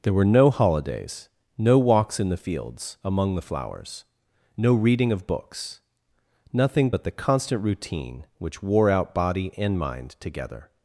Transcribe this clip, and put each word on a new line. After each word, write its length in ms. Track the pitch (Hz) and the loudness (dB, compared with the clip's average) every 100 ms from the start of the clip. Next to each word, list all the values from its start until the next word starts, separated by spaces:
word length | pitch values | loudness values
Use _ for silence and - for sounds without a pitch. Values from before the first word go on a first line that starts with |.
There 100 | 104 | 0
were 120 | 98 | 2
no 240 | 98 120 139 | 4 6 6
holidays, 800 | - 104 78 67 57 50 - - _ _ - | 6 2 2 -4 -10 -10 -16 -20 _ _ -2
no 180 | 113 131 | 4 4
walks 420 | 123 107 107 - | 6 4 2 -2
in 100 | 95 | -2
the 80 | 87 | -2
fields 600 | - 78 57 62 - - | -4 -6 -8 -14 -16 -8
among 320 | 98 95 98 | -2 0 0
the 60 | 90 | -2
flowers, 640 | - 73 58 50 - - _ _ _ _ _ - | -6 -8 -8 -12 -16 -20 _ _ _ _ _ 0
no 160 | 117 | 2
reading 380 | 120 113 123 123 | 4 4 2 0
of 160 | 101 92 | -2 -2
books, 540 | 85 - - - - _ _ _ _ _ _ _ | -6 -6 -16 -16 -18 _ _ _ _ _ _ _
nothing 380 | 123 135 - 131 | -2 0 2 0
but 160 | 98 | 0
the 80 | - | -6
constant 520 | - - 135 - 117 | -6 0 0 0 -4
routine 640 | 104 101 - 82 62 62 - _ | -2 -4 -6 -8 -8 -14 -18 _
which 240 | 82 - | -10 -8
wore 280 | 98 107 104 | 0 4 4
out 240 | 95 85 | 2 0
body 380 | 90 90 90 92 - | -2 -2 -2 -6 -4
and 220 | 101 95 | -2 -2
mind 380 | 71 62 64 - | -4 -8 -14 -14
together. 500 | 98 73 62 58 - _ | -12 -10 -12 -14 -18 _